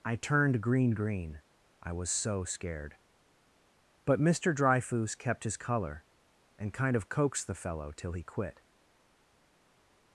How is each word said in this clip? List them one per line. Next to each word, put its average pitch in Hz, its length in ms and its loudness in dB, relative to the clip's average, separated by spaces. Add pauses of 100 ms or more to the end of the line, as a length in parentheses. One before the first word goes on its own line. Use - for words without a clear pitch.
I 117 120 -2
turned 139 480 2
green 123 280 4
green, 98 520 -2 (400)
I 85 100 -6
was 87 160 -4
so 101 340 -2
scared; 78 540 -8 (1040)
but 139 160 4
Mister 170 320 4
Dryfoos 127 640 2
kept - 280 -4
his 110 140 -4
color, 82 480 -4 (520)
and 104 160 -6
kind 131 220 0
of 107 120 0
coaxed - 380 0
the 101 80 -6
fellow 78 380 -6
till 85 220 -6
he 87 100 -6
quit. - 380 -6 (1500)